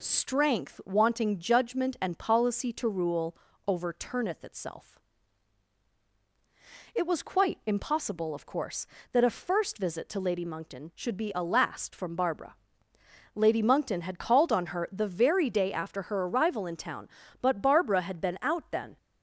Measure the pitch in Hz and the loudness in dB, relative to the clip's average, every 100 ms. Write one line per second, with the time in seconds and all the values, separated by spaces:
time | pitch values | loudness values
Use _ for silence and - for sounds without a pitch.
0 | - - - 262 294 220 135 - - 196 | -2 -4 0 2 2 2 -2 -14 -2 4
1 | 220 226 214 196 170 233 240 254 262 - | 4 2 0 0 2 2 2 -2 -2 -2
2 | 180 170 - 226 240 233 247 226 233 190 | -4 -4 2 4 4 0 -6 -2 -2 0
3 | 175 170 165 - _ _ - 180 170 - | 0 0 -2 -6 _ _ -2 0 -2 -6
4 | - 247 214 156 - - - - _ _ | -6 -2 -2 -4 -10 -10 -12 -12 _ _
5 | _ _ _ _ _ _ _ _ _ _ | _ _ _ _ _ _ _ _ _ _
6 | _ _ _ _ _ _ - - - - | _ _ _ _ _ _ -20 -20 -6 -2
7 | 339 349 - 359 381 - - 202 - 202 | 0 0 0 0 2 0 -2 -2 0 -2
8 | - 185 160 151 - 180 - - - - | -2 -6 -6 -6 -6 -6 -4 -8 -12 -18
9 | - 247 240 - - 392 415 - 185 160 | 0 4 4 0 0 0 0 -2 -4 -4
10 | - 202 185 175 170 160 160 127 156 - | -6 -4 -2 -2 -4 -8 -10 -12 -12 -6
11 | 247 190 214 180 170 220 247 - - - | -6 -4 -4 -2 0 2 2 -2 -14 -8
12 | 170 165 175 156 - - _ _ _ _ | -6 -2 -2 -2 -10 -18 _ _ _ _
13 | _ - - - 214 226 220 277 - 175 | _ -20 -14 4 4 4 4 4 2 -4
14 | 170 180 - 247 311 196 170 180 170 185 | -4 -8 4 4 6 2 0 -4 -4 -2
15 | 208 175 254 381 277 202 190 - 196 202 | -4 2 4 4 2 0 0 -2 -6 -8
16 | 180 202 180 240 330 262 180 170 170 123 | -4 -2 0 2 2 0 -4 -6 -8 -10
17 | 104 - - - 254 254 269 294 285 185 | -12 -20 -20 0 0 2 4 4 4 2
18 | 175 170 180 175 262 339 - 143 123 - | 0 -2 -4 -2 -2 -4 -4 -6 -6 -16
19 | _ _ | _ _